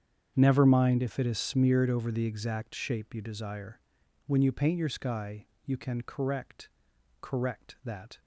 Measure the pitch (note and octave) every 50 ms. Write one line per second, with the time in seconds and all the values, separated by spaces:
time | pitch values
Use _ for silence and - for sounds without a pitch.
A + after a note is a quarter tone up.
0 | _ _ _ _ _ _ _ C3+ C3 C#3 C3 C#3+ C#3 C3+ C3 B2+ B2+ B2+ B2 B2
1 | B2+ A2+ - - B2+ A#2+ A2+ - - - - C3 C3 B2+ B2+ B2+ B2+ B2 B2 B2
2 | A2+ A#2+ A2 A2+ A2+ A2+ G#2+ G#2 G#2+ A#2 A2 A2 A2 _ - - - - B2 A2
3 | G#2+ _ - A2+ G2+ A2+ G#2+ G2+ A2+ G2+ G#2 G#2 G2 G2 - _ _ _ _ _
4 | _ _ _ _ _ - C#3+ C3+ C3+ C3+ C3 - C#3 D3+ F3 F3 E3 D3 - -
5 | - B2+ A#2 A2 G#2 G#2 G#2 G#2+ - _ _ _ _ - C3+ B2+ - B2+ A#2+ A#2+
6 | A#2+ - - - C3+ C3 C#3 C3 B2 _ - - - - _ _ _ _ _ _
7 | _ _ _ _ - - - B2+ B2 B2+ A#2 _ _ - - _ - A#2+ G#2+ F#2+
8 | F#2+ A2+ - _ _